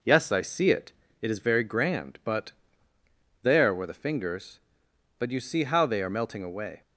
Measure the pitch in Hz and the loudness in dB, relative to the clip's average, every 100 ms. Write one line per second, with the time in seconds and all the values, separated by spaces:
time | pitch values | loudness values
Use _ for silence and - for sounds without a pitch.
0 | - 156 - 95 - - 180 - - _ | 6 4 4 -2 -2 0 2 2 -2 _
1 | _ _ 113 107 117 117 110 110 156 147 | _ _ -4 -2 0 0 0 -2 -2 -4
2 | 69 - - 110 - _ _ _ _ _ | -8 -10 -4 -4 -6 _ _ _ _ _
3 | _ _ _ _ 123 160 120 92 90 - | _ _ _ _ 4 6 4 2 -6 -6
4 | 147 151 90 92 - - _ _ _ _ | -4 -2 -4 -6 -12 -20 _ _ _ _
5 | _ _ 123 127 - 165 135 165 151 104 | _ _ -4 -4 -4 -4 0 2 2 0
6 | 92 107 117 107 90 92 101 78 _ | -2 -4 -6 -6 -8 -8 -10 -12 _